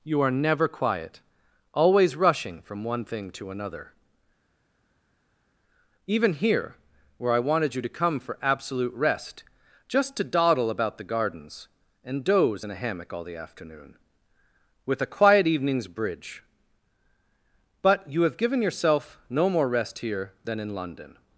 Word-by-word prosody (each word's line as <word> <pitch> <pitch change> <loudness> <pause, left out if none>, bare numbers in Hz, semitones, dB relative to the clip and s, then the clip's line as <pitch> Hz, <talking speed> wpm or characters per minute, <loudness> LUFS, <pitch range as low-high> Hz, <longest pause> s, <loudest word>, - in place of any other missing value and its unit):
"You 155 -1 -1
are 135 -1 +3
never 155 +4 +2
quiet; - - -4 0.5
always 180 +4 +6
rushing 155 - +1
from 105 0 -10
one 120 0 -4
thing 100 -3 -8
to 95 +1 -11
another; 100 0 -10 2.1
even 220 -1 +2
here, 215 +8 0 0.4
where 120 0 -2
I 120 - +4
wanted 150 +1 +1
you 130 - -3
to 120 +3 -8
come 170 -5 +1
for 125 - -9
absolute 135 -2 -1
rest, - - -2 0.4
just 275 +1 0
to 200 - -1
dawdle 165 -9 +3
about 110 -1 -2
the 105 - -12
gardens, 100 -10 -5 0.3
and 135 +2 -5
doze 130 - +2
in 105 - -8
a - - -9
hammock 95 -8 -7
all 85 - -7
the 85 0 -11
afternoon, 80 -2 -16 0.9
with 135 0 -1
a - - -6
quiet 205 -3 +7
evening's 135 -7 0
bridge. 85 - -7 1.4
But 195 -5 +4
you 170 +4 +2
have 165 - +1
given 240 +1 +1
yourself 160 -6 0
no 160 +9 +2
more 155 -7 +2
rest 120 -3 -2
here 95 -4 -5
than 110 -1 -5
in 105 -1 -7
London. 90 -5 -11
130 Hz, 150 wpm, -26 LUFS, 105-170 Hz, 2.1 s, quiet